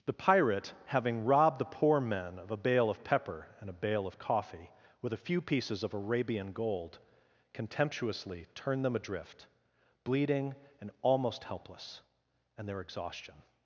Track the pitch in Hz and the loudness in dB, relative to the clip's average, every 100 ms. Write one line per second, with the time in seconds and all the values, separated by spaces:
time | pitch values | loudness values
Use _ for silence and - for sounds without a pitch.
0 | - - - 190 135 98 - - - 139 | -6 0 6 6 6 2 -2 -14 0 0
1 | 120 117 110 139 156 135 127 - 151 147 | 2 0 4 6 6 4 -6 2 4 4
2 | 120 98 90 90 92 107 127 127 113 101 | 2 -2 -4 -10 -8 -2 4 4 4 0
3 | - 139 - 80 - - 101 87 107 107 | 0 0 0 -10 -12 -14 -14 -4 0 0
4 | 95 - - 113 - 85 87 - - _ | -2 -8 0 0 -2 -14 -18 -20 -20 _
5 | 123 107 - 175 170 139 - 104 107 104 | -6 -6 -2 -2 0 0 0 -4 -4 -4
6 | 101 120 117 110 95 92 113 95 82 - | -2 -2 0 -4 -4 -4 -2 -4 -6 -14
7 | _ _ _ _ _ - 113 - 147 - | _ _ _ _ _ -10 -6 0 0 0
8 | 117 98 98 87 85 - - 135 131 117 | -4 -4 -8 -12 -12 -8 -4 0 0 -2
9 | 101 92 78 - - _ _ _ _ _ | -4 -8 -8 -20 -20 _ _ _ _ _
10 | 117 135 143 143 139 135 - _ 104 _ | -2 0 2 2 0 -8 -18 _ -14 _
11 | 127 131 123 101 - 92 - 90 - - | 2 4 2 -4 -8 -10 -10 -16 -16 -16
12 | _ _ _ _ _ - 101 98 87 101 | _ _ _ _ _ -12 -8 -8 -8 -8
13 | 87 - - 73 _ _ | -8 -8 -14 -20 _ _